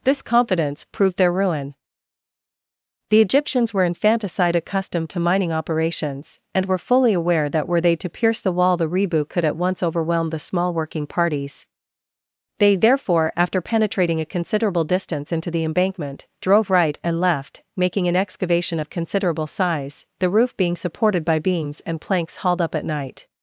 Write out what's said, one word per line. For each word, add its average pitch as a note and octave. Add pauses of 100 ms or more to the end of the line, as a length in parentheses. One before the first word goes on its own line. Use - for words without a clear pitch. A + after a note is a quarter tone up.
This C#4
confidence E3+
proved F#3+
their F3+
ruin. E3 (1400)
The G#3+
Egyptians B3
were F#3+
infanticide F3+
accustomed E3+
to -
mining F3
operations, D#3+ (160)
and F#3
were F#3
fully B3
aware E3
that D3+
were E3+
they E3+
to -
pierce -
the F3+
wall F3+
the E3
Rebu E3+
could E3+
at D#3
once F3+
overwhelm E3
the D#3
small F3+
working D#3
parties; D3+ (920)
they, G#3
therefore, F3
after F3
penetrating F#3
a -
considerable F3
distance E3
into D#3+
the E3
embankment, D#3+ (140)
drove G3+
right F3
and E3
left, D#3+ (140)
making F3+
an F3
excavation E3+
of D3+
considerable E3
size, D#3 (160)
the F3+
roof A3+
being F3
supported F#3
by D#3+
beams D#3+
and E3
planks F3
hauled F3
up E3+
at D#3+
night. D3+ (160)